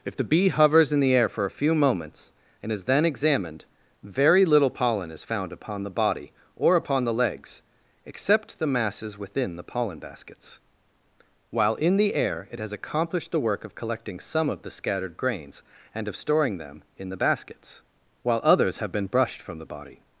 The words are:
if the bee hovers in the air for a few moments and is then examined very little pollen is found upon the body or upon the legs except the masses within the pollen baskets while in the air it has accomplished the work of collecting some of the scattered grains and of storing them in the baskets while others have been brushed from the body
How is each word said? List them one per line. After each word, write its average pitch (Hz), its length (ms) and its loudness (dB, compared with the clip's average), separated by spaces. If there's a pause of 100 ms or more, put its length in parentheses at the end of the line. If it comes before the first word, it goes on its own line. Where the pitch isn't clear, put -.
if 101 120 -6
the - 80 -2
bee 170 260 4
hovers 151 420 6
in 147 80 2
the 131 140 4
air 120 160 4
for 104 160 -2
a 92 60 -4
few 156 240 0
moments 107 560 0 (320)
and 110 80 -4
is 98 140 -4
then 143 200 2
examined 120 600 -2 (360)
very 143 440 4
little 147 260 6
pollen 107 400 0
is 78 120 -12
found 98 280 -4
upon 101 320 -8
the 98 120 -8
body 92 380 0 (220)
or 165 200 4
upon 135 300 0
the 117 80 0
legs 107 480 -2 (420)
except - 540 -2
the 165 80 -2
masses 110 540 -2
within 101 380 -4
the 87 60 -10
pollen 104 360 -4
baskets - 580 -16 (920)
while 110 240 2
in 180 220 2
the 208 180 2
air 98 360 -2
it - 60 -10
has 104 160 -6
accomplished 165 580 -4
the 165 80 0
work 110 240 0
of 104 120 -14
collecting 110 440 -6
some 160 300 -2
of 98 140 -6
the 90 80 -10
scattered 92 460 -4
grains 92 440 -6 (320)
and 110 140 -6
of 98 80 -6
storing 151 420 0
them 73 260 -14 (140)
in 95 120 -8
the 92 80 -6
baskets - 640 -4 (400)
while 117 200 0
others 139 360 4
have 104 120 -4
been 101 140 -2
brushed 120 340 0
from 82 200 -10
the 78 80 -10
body 71 340 -12 (180)